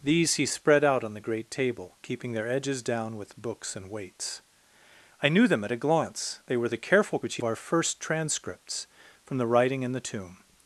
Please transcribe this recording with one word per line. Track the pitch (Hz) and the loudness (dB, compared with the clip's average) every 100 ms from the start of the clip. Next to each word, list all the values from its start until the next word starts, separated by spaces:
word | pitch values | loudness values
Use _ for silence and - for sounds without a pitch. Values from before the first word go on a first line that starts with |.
These | 139 165 160 | 4 4 4
he | - 135 | 2 0
spread | - - 147 | 0 6 6
out | 143 131 | 6 2
on | 110 | -2
the | 107 | -8
great | 113 113 113 | -4 -4 -6
table, | - 131 107 90 _ | -2 -2 -2 -12 _
keeping | - 123 127 | -8 -8 -4
their | 113 113 | -4 -2
edges | 131 139 131 | -2 -2 -4
down | 113 117 113 110 | -2 -2 -4 -8
with | 101 - | -12 -10
books | 117 101 - | -10 -8 -10
and | - 95 | -10 -10
weights. | 107 92 - - - _ _ _ _ - - - _ | -12 -12 -10 -10 -10 _ _ _ _ -20 -20 -20 _
I | 147 | 2
knew | 175 240 | 6 6
them | 139 | 4
at | 104 | 0
a | 117 | -2
glance; | 143 160 110 - - - - | 0 0 0 -6 -10 -10 -2
they | 127 | 0
were | 117 | 0
the | 113 | -2
careful | - 190 208 147 | 4 4 4 -2
which | 117 | -4
he | - | -4
our | 117 110 | -4 -4
first | - 165 156 - | 0 0 0 -6
transcripts | - 160 156 - - 85 - - - _ - _ | -4 -2 -2 -4 -6 -14 -10 -10 -10 _ -20 _
from | - 131 | -8 -2
the | 117 | 4
writing | 120 127 135 | 6 4 0
in | 123 | -4
the | 127 | -6
tomb. | - 113 90 92 _ _ | -6 -10 -12 -18 _ _